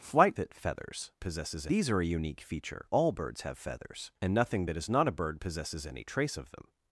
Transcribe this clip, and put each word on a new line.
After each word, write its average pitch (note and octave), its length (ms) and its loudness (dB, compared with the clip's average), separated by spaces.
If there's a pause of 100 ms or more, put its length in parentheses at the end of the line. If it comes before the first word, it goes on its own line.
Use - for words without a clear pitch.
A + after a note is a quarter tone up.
Flight - 380 6
it - 160 -2
feathers, - 640 -6
possesses D#2 500 -4
these F#3+ 200 4
are G2+ 100 4
a F2 60 4
unique D#2+ 360 0
feature: - 500 -6
all D3+ 220 4
birds B1+ 280 -6
have - 160 -6
feathers, - 540 -10 (100)
and F#2+ 140 4
nothing A2 320 4
that E2 120 0
is E2 120 -4
not C#3+ 180 4
a F2+ 100 0
bird D#2 220 -2
possesses D#2+ 480 -6
any C2 160 -8
trace - 340 -2
of - 140 -10
them. - 140 -18 (280)